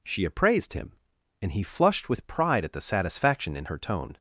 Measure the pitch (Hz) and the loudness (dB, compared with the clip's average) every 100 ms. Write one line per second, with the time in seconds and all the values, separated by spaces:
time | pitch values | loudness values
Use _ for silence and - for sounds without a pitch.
0 | - - 85 - 202 220 - - - _ | -6 -2 -2 2 4 4 0 -8 -10 _
1 | _ _ _ _ 95 87 92 - 214 - | _ _ _ _ -4 -2 -4 4 4 4
2 | - 120 - - 165 120 78 - - 101 | -2 -4 -2 -2 2 2 0 -4 0 0
3 | 92 - 143 139 - 71 76 80 - 95 | 0 2 2 2 -4 -6 -6 -6 -4 -4
4 | 62 - | -6 -10